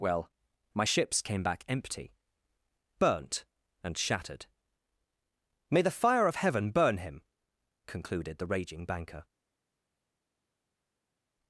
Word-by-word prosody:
Well, 85 -4 -1 0.4
my - - +1
ships - - +4
came 100 -3 -3
back 90 -1 -2
empty, 130 -1 -5 0.9
burnt, - - +2 0.4
and - - -7
shattered. - - -2 1.3
May 170 +4 +7
the 190 0 +1
fire 240 -2 +5
of 170 - +2
heaven 110 - +1
burn 105 -1 +4
him!" 90 -6 -12 0.6
concluded 80 -3 -7
the 90 - -6
raging 90 -3 -4
banker. 85 -3 -8
95 Hz, 105 wpm, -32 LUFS, 85-130 Hz, 1.3 s, May